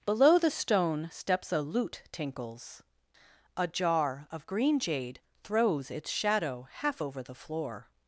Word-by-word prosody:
Below 270 +12 +7
the 330 -2 +4
stone 170 - +1
steps 185 +1 -1
a 155 - +2
lute 195 +12 -3
tinkles. 125 -6 -8 0.7
A 180 -1 0
jar 160 -5 0
of 160 -2 -10
green 270 +10 +2
jade 135 - -3 0.2
throws 205 - +1
its 155 - -7
shadow 155 -13 0
half 290 - -2
over 135 -3 -4
the 125 0 -12
floor. 150 -6 -7
160 Hz, 140 wpm, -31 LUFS, 140-210 Hz, 0.7 s, Below